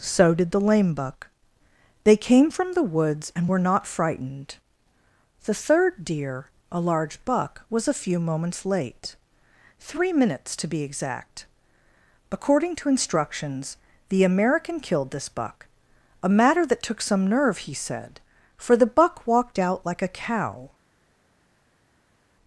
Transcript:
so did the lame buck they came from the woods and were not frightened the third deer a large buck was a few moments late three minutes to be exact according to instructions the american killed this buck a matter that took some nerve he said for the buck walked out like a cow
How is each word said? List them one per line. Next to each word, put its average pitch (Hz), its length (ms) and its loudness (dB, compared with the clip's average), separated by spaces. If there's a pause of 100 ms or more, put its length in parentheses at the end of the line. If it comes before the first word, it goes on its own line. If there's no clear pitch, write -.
so 170 300 4
did 170 160 0
the 202 100 0
lame 202 360 4
buck 135 320 -10 (760)
they 214 120 8
came 254 320 6
from 370 240 -4
the 349 100 0
woods 156 520 -2
and 175 140 -2
were 185 100 0
not 185 300 0
frightened 139 680 -6 (880)
the 208 100 -2
third 339 500 2
deer 139 440 -6 (220)
a 175 80 -4
large 165 460 -2
buck - 460 -4
was 226 160 -2
a 294 80 0
few 175 240 -4
moments 165 460 -4
late 185 500 -6 (640)
three 359 320 -4
minutes 247 460 0
to - 100 -8
be 156 160 -4
exact 135 600 -10 (840)
according 294 440 0
to - 140 -4
instructions 147 880 -2 (320)
the 190 140 2
american 240 560 2
killed 143 320 -4
this - 180 -10
buck - 360 -10 (560)
a 170 80 0
matter 254 380 4
that 254 160 0
took - 180 -8
some 190 280 0
nerve 240 300 2
he - 140 -12
said - 480 -10 (340)
for - 220 2
the 233 100 4
buck - 380 2
walked 240 320 0
out 185 260 0
like 175 200 -4
a 180 100 -6
cow 135 560 -6 (1800)